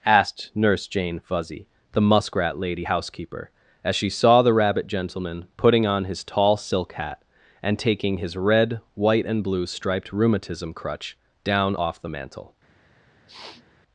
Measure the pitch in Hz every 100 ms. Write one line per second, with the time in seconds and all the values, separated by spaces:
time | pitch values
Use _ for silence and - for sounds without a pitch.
0 | - 107 92 - - 107 107 92 - 101
1 | 87 85 _ 87 80 76 - _ _ 110
2 | 104 107 - 98 82 73 92 87 87 87
3 | - - 85 - - _ _ _ 92 -
4 | 101 - 117 120 123 113 104 101 - 98
5 | 92 95 90 85 87 - 120 117 107 101
6 | 95 90 - - 101 104 - 95 90 -
7 | 78 - _ _ _ _ 101 104 120 104
8 | 101 92 90 90 98 110 113 113 _ -
9 | 104 113 90 110 95 92 90 - 98 92
10 | - 98 117 101 - 82 82 - - 73
11 | - - _ _ - 101 98 101 82 -
12 | 85 73 65 - - _ _ _ _ _
13 | _ _ _ - - - _ _ _